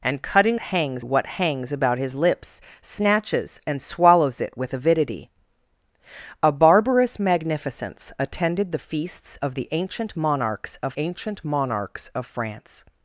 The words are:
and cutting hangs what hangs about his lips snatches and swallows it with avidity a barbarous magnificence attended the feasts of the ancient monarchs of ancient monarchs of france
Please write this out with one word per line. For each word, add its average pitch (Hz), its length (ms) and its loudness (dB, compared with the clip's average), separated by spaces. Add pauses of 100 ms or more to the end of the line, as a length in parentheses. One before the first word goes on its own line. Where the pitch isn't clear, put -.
and 135 180 -2
cutting 220 380 4
hangs 143 460 -2
what 123 240 0
hangs 139 460 -4
about 131 260 0
his 131 160 -4
lips - 480 0 (200)
snatches 208 840 0
and 143 160 -4
swallows 175 580 4
it - 160 -4
with 127 180 -6
avidity 131 560 0 (1120)
a 156 80 4
barbarous 214 680 6
magnificence 160 1000 -2
attended 175 520 0
the 156 60 -2
feasts - 640 -6
of 135 160 -4
the 131 180 -6
ancient 185 440 -4
monarchs 139 600 -2
of 135 220 -6
ancient 175 460 -6
monarchs 131 640 -2
of 127 160 -6
france - 600 -6 (180)